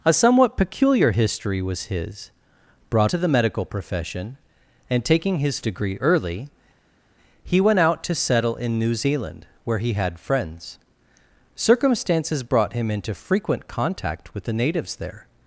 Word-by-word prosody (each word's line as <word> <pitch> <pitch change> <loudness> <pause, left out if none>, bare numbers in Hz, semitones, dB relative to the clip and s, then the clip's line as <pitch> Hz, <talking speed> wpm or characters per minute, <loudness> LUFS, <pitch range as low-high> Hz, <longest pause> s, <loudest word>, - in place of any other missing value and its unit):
A 165 - +5
somewhat 250 +5 +6
peculiar 250 - +3
history 100 -2 -1
was 95 -1 -4
his. 100 +1 -7 0.6
Brought 105 -1 +3
to 175 - -1
the 180 +1 0
medical 120 -7 +2
profession, 90 +4 -7 0.5
and 125 -2 +1
taking 165 +6 +2
his 140 -2 -1
degree 100 -2 -4
early, 140 - +1 0.9
he 180 - +2
went 210 -1 +5
out 165 0 +3
to 175 - -1
settle 120 -5 +1
in 115 -1 -3
New 115 +1 0
Zealand, 140 +2 -3 0.2
where 115 -3 -1
he 120 0 -1
had 90 -4 -3
friends. 85 -11 -4 0.8
Circumstances 195 - +2
brought 115 -3 +1
him 115 -2 -2
into 105 +1 -4
frequent 190 - -2
contact 85 - -5
with 100 - -9
the 115 - -4
natives 145 +9 -2
there. - - -11
120 Hz, 145 wpm, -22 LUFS, 100-165 Hz, 0.9 s, somewhat